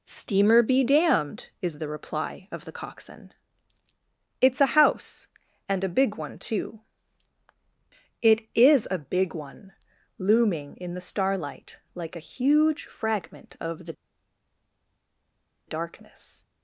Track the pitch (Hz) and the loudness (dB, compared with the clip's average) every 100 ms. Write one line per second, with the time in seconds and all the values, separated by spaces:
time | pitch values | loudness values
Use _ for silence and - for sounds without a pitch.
0 | - - - 196 202 233 226 262 240 285 | -10 -10 0 2 6 4 4 2 4 4
1 | 339 190 147 214 - _ 175 147 151 151 | 4 2 0 -10 -16 _ -6 -4 -6 -6
2 | - 156 147 143 185 165 160 - 135 - | -6 -6 -6 -10 -10 -10 -10 -10 -12 -10
3 | - - 185 _ _ _ _ _ _ _ | -12 -12 -18 _ _ _ _ _ _ _
4 | _ _ _ _ 262 - 269 302 285 - | _ _ _ _ 2 4 4 6 4 2
5 | - - - _ _ _ - 190 185 190 | -8 -10 -14 _ _ _ -6 -2 0 2
6 | 262 208 147 220 - 214 - 220 _ _ | 0 0 -10 -10 -4 -4 -4 -10 _ _
7 | _ _ _ _ _ _ _ _ _ _ | _ _ _ _ _ _ _ _ _ _
8 | _ _ 226 220 - - 254 285 - 185 | _ _ 2 2 0 4 6 6 2 -6
9 | 143 175 185 160 143 131 190 _ _ _ | -2 -2 0 -4 -8 -12 -18 _ _ _
10 | _ _ 185 226 226 160 143 139 175 180 | _ _ 2 4 4 0 -6 -10 -8 -6
11 | - - 190 196 147 131 - - _ - | -6 -2 0 0 -4 -10 -18 -20 _ -10
12 | 165 165 - - 262 302 311 311 - - | -8 -10 -14 -2 2 4 2 -2 -10 -6
13 | 220 214 - 139 - - 165 165 175 160 | -2 -2 -4 -18 -18 -8 -6 -6 -8 -12
14 | _ _ _ _ _ _ _ _ _ _ | _ _ _ _ _ _ _ _ _ _
15 | _ _ _ _ _ _ _ 156 165 - | _ _ _ _ _ _ _ -6 -6 -8
16 | - - - - _ _ | -20 -12 -10 -10 _ _